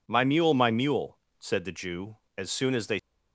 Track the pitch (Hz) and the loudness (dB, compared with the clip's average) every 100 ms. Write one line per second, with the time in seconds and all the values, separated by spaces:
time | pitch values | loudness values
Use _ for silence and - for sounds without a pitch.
0 | - 117 131 156 165 135 120 113 139 120 | 0 2 2 4 4 4 4 4 0 0
1 | 78 _ _ _ - 101 87 85 92 87 | -4 _ _ _ -4 -4 -2 -8 -8 -8
2 | 98 110 _ - 92 - 131 127 98 98 | -10 -16 _ -12 -8 -2 -2 -2 -2 -6
3 | _ _ _ | _ _ _